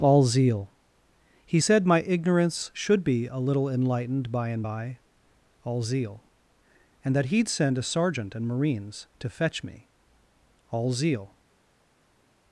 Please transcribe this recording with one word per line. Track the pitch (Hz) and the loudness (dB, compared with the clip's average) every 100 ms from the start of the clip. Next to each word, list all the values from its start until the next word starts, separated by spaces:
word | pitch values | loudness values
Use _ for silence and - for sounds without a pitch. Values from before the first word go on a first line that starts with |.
"All | 139 143 | 8 6
zeal." | 127 123 127 107 98 _ _ _ _ _ _ _ | 6 4 2 0 -6 _ _ _ _ _ _ _
"He | _ 165 | _ 0
said | - 214 | 4 4
my | 180 165 | 6 2
ignorance | 185 180 170 175 170 - - | 2 0 2 4 2 -2 -12
should | - - 208 | -10 0 2
be | 156 123 120 | 2 -2 -2
a | 131 | -4
little | 131 139 135 | -2 0 0
enlightened | 127 127 123 123 135 120 | 0 0 0 -2 -4 -4
by | 120 117 | -4 -4
and | 113 | -4
by." | 110 110 120 127 _ _ _ _ _ _ | -6 -6 -10 -12 _ _ _ _ _ _
"All | 117 123 | -6 -4
zeal." | 113 135 110 104 _ _ _ _ _ _ _ _ | -2 -2 -4 -10 _ _ _ _ _ _ _ _
"And | 139 135 | -2 0
that | 131 | 2
he'd | 214 226 | 0 0
send | - 143 127 | 0 0 0
a | |
sergeant | 123 165 180 127 101 113 | -2 -2 -2 -2 -8 -6
and | 117 | -4
marines | 123 151 113 101 - - _ | -2 -2 -2 -8 -16 -20 _
to | 117 | -12
fetch | - 160 - | -4 -4 -4
me." | - 110 _ _ _ _ _ _ _ _ _ | -14 -16 _ _ _ _ _ _ _ _ _
"All | 117 123 | -4 -4
zeal." | 123 160 120 98 _ _ _ _ _ _ _ _ _ _ _ _ | -2 -2 -2 -8 _ _ _ _ _ _ _ _ _ _ _ _